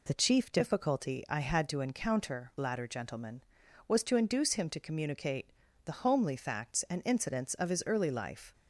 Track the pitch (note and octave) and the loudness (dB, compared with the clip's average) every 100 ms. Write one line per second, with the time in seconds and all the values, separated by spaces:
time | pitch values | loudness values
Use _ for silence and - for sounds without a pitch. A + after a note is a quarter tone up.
0 | - - - C4 - F3+ - D#3 - C#3 | -4 0 4 4 4 0 2 2 2 -2
1 | - C3 - D3+ C3+ E3 D3+ C#3+ C3+ - | -2 -6 -4 -4 2 0 2 -2 -4 -4
2 | A3 A3 - B2+ B2+ - C3+ B2 A#2+ B2+ | 0 0 0 -8 -8 -4 -2 -2 -4 -6
3 | A#2+ A#2 A2+ B2 _ _ - - - A3+ | -6 -8 -8 -12 _ _ -20 -20 0 2
4 | - A#3+ A3+ B3+ D4 - E3 D3+ - D#3 | 4 2 4 2 2 0 -2 -4 -6 -4
5 | D3+ C#3 D3 C3+ - _ _ _ - - | -2 -2 -4 -4 -8 _ _ _ -10 0
6 | B3+ C4+ F#3 C3 - G#2+ A#2 - - F3+ | 2 4 2 0 -4 -4 -2 -4 -2 -2
7 | - B3 - B2+ C3 - F3 F3+ - G#3+ | 2 2 2 -2 -4 -2 0 0 2 2
8 | E3 A#2+ F2 D2+ - _ | 2 0 -4 -8 -16 _